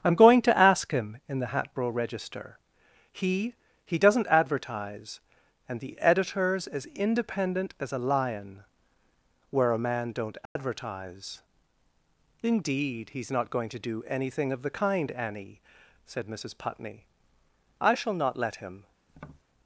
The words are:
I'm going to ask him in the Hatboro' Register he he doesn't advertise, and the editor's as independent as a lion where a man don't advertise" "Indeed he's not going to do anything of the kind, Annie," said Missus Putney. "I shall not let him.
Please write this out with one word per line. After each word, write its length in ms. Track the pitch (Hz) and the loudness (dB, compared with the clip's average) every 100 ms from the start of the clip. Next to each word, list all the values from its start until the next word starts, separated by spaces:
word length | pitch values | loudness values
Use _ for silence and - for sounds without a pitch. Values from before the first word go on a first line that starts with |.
I'm 120 | 175 | 2
going 260 | 170 226 247 | 10 10 10
to 140 | 240 - | 4 6
ask 360 | 190 190 - | 6 6 0
him 260 | 135 107 110 - | -2 -4 -12 -8
in 120 | 135 | -4
the 80 | 117 | -2
Hatboro' 420 | 139 - - 123 | -4 -4 -4 -2
Register 680 | 117 117 113 - - - - _ _ _ _ _ | -2 -4 -6 -10 -12 -14 -18 _ _ _ _ _
he 440 | - 185 185 226 - _ _ | -4 -2 -2 -4 -10 _ _
he 140 | - 165 | -6 6
doesn't 300 | 202 233 202 | 6 6 4
advertise, 920 | 160 139 143 - 110 101 104 110 - _ _ _ _ - | 4 4 -2 -4 -8 -8 -10 -16 -20 _ _ _ _ -10
and 120 | 120 | -8
the 180 | 127 - | -8 2
editor's 680 | - 175 185 202 185 190 - | 4 4 2 -2 0 -2 -4
as 180 | 143 - | -8 -8
independent 800 | - 208 233 220 - 185 185 190 - | -2 0 0 -2 -2 -2 -2 -4 -6
as 120 | 139 | -6
a 60 | 131 | -2
lion 640 | 127 139 127 104 98 98 - _ _ _ _ _ _ _ _ | 2 2 2 -4 -8 -16 -20 _ _ _ _ _ _ _ _
where 220 | 139 123 | 2 2
a 60 | 113 | 2
man 360 | 120 120 120 | 0 -2 -4
don't 240 | 113 110 - | -6 -6 -8
advertise" 1000 | - 147 135 113 117 95 95 95 - - _ _ _ _ _ _ _ _ _ _ | -14 -8 -6 -6 -8 -10 -12 -14 -16 -16 _ _ _ _ _ _ _ _ _ _
"Indeed 680 | 233 226 156 135 143 117 110 | -2 0 0 -2 -2 -6 -8
he's 200 | 131 113 | -10 -2
not 200 | 131 113 | -2 0
going 180 | 127 113 | -2 -4
to 100 | 117 | -6
do 240 | 117 110 - | -6 -6 -4
anything 460 | 131 131 127 139 | -4 -2 -2 -2
of 80 | 131 | -4
the 80 | 135 | -6
kind, 420 | - 202 190 139 | -2 -2 0 -4
Annie," 480 | 123 113 104 98 104 _ - - _ - | -4 -8 -8 -14 -20 _ -20 -20 _ -10
said 240 | - 110 | -10 -8
Missus 240 | 107 107 | -10 -10
Putney. 500 | - 123 - 113 107 _ _ _ _ _ _ _ _ | -8 -8 -8 -14 -16 _ _ _ _ _ _ _ _
"I 160 | - | 0
shall 200 | 247 240 | 2 -2
not 240 | 185 135 123 | 0 -2 0
let 180 | 113 - | -4 -6
him. 300 | 95 95 92 _ _ - 73 71 _ _ | -14 -14 -20 _ _ -20 -20 -20 _ _